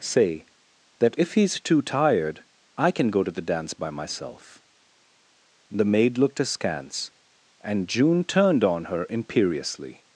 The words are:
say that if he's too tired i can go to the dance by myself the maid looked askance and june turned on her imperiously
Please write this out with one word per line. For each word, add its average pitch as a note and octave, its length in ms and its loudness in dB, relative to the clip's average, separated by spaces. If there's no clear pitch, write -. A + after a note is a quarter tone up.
say F2 420 2
that A#2 180 2
if E3 180 -2
he's G#3 240 2
too D#3 220 2
tired A#2+ 640 0
i D#3+ 140 2
can C3+ 200 0
go G2 120 2
to F#2 80 -2
the F2+ 100 -8
dance E2 320 -6
by D#2+ 180 -6
myself - 720 -12
the G2+ 160 0
maid A2+ 320 4
looked C3+ 220 2
askance D#2 720 -6
and G#2 260 -4
june E3 360 2
turned F3+ 400 2
on E2+ 220 0
her E2+ 240 -4
imperiously F2 920 -2